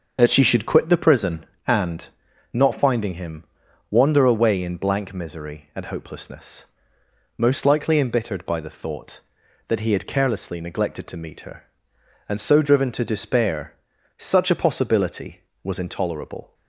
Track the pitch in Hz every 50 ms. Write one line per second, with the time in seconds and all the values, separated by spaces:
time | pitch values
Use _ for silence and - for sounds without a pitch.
0 | _ _ _ - 123 117 - - 131 - - 113 - - - 160 - 165 175 -
1 | - 165 143 123 - 87 82 80 - _ _ _ _ - 123 107 92 87 82 82
2 | - - _ _ _ _ _ _ _ _ - 123 135 131 - - - 135 127 117
3 | 104 98 87 87 90 82 80 78 - _ _ _ _ _ _ _ _ _ 101 113
4 | 131 151 151 147 131 127 117 104 117 113 101 92 90 87 90 85 - 98 98 104
5 | 101 - - 92 87 80 - 82 76 76 73 73 _ _ _ 95 92 - 98 78
6 | - - 78 - - - 67 - - - - - - _ _ _ _ _ _ _
7 | _ _ _ _ _ _ _ - 113 123 131 - - 143 147 156 - - 160 151
8 | 135 123 107 117 110 - 104 90 - - 85 82 76 78 - - - 82 76 62
9 | - - - - _ _ _ _ _ _ _ _ _ - 113 107 110 113 104 95
10 | - - - 135 135 131 113 - - - 90 85 82 87 - 107 107 - - -
11 | 90 - - 85 82 80 80 - - - - - _ _ _ _ _ _ _ _
12 | _ _ _ _ _ - 107 104 - - 147 156 147 135 143 131 135 127 113 -
13 | 120 107 110 - - - - 123 117 98 80 76 73 - _ _ _ _ _ _
14 | _ _ _ _ - - - 185 175 - 175 - - 160 - - 127 107 113 104
15 | 95 85 - - 73 80 85 _ _ _ _ _ _ 98 92 - 90 92 - -
16 | 95 87 82 76 73 - - - - _ _ _ _